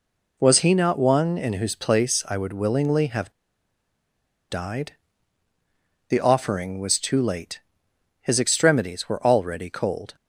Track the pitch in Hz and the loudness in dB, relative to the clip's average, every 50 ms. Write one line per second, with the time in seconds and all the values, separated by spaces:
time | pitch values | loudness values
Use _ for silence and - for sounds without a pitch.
0 | _ _ _ _ _ _ _ _ 131 131 131 - - 165 190 185 175 175 - 139 | _ _ _ _ _ _ _ _ 4 4 4 6 4 2 2 4 2 0 0 2
1 | 131 131 135 143 160 170 175 175 - 120 101 92 110 104 - _ - - 110 110 | 2 4 4 4 2 0 -2 -4 -4 -4 -4 -2 -4 -4 -6 _ 0 2 2 2
2 | 120 123 - - - - 101 98 95 95 101 101 104 107 117 139 147 147 147 151 | 2 0 -2 -4 -4 -4 -6 -4 -4 -6 -4 -2 -2 0 0 0 0 2 2 0
3 | 151 135 113 110 95 - _ _ _ _ _ _ _ _ _ _ _ _ _ _ | 0 -2 -4 -6 -6 -8 _ _ _ _ _ _ _ _ _ _ _ _ _ _
4 | _ _ _ _ _ _ _ _ _ _ - 87 87 95 107 131 151 - _ _ | _ _ _ _ _ _ _ _ _ _ -8 -8 -6 -6 -6 -8 -8 -10 _ _
5 | _ _ _ _ _ _ _ _ _ _ _ _ _ _ _ _ _ _ _ _ | _ _ _ _ _ _ _ _ _ _ _ _ _ _ _ _ _ _ _ _
6 | _ _ 127 - - 123 131 131 - - 104 90 90 92 92 95 98 95 - - | _ _ -2 2 4 2 2 2 0 -4 -4 -4 -4 -6 -6 -6 -2 -2 -2 -2
7 | - - 131 135 123 110 90 87 85 _ - - _ _ _ _ _ _ _ _ | -2 -2 0 0 0 0 -2 -4 -8 _ -16 -18 _ _ _ _ _ _ _ _
8 | _ _ _ _ _ - 120 120 120 - - - - 160 151 127 92 90 90 - | _ _ _ _ _ -2 0 0 0 0 0 4 4 4 4 4 0 -2 -8 -12
9 | - - - - - 123 123 110 87 87 85 87 90 87 - - - 101 85 82 | -8 -8 -8 0 4 4 4 4 2 -2 -6 -8 -8 -10 -6 -4 -2 -2 -2 -4
10 | 98 - - _ _ | -8 -14 -20 _ _